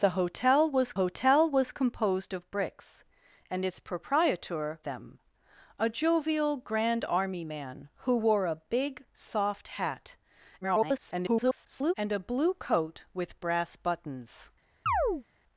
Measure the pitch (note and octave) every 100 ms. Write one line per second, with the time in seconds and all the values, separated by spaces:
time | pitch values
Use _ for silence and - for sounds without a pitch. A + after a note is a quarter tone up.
0 | F#3+ F3 F3 - B3+ C#4 D#4 C4+ B3+ -
1 | F3+ - C4 C#4+ D#4+ C4+ C4 - B3+ -
2 | G#3 F#3 - F#3 - G3+ E3+ - - -
3 | _ _ _ _ _ F#3 F#3 - - F3
4 | - D4 E4+ F3+ - E3 D3+ D#3+ D3 A#2+
5 | A#2+ B2+ _ _ _ - - - A3+ -
6 | D#4+ E4 D4 D#4 D4+ C#4+ - A3 A3+ A#3
7 | - F3+ F#3+ F#3 D#3+ D3+ C3+ C3 C#3 _
8 | - A#3+ A3 G#3 F3+ D#3 _ A#3+ C#4 C4
9 | - - - A3 G3+ G3+ - - E3+ C3
10 | - - _ _ - - F#3+ F#3 A3+ C4+
11 | - F3+ F3+ A3+ B3+ - - - D4 F4+
12 | G#3 G#3 - B3 E4 F#4+ - G3+ D#3+ -
13 | - F3+ F3 - E3+ E3+ E3+ - F3 E3+
14 | D3+ C3 A#2 - - _ _ _ - A5
15 | C5+ D#4+ - _ _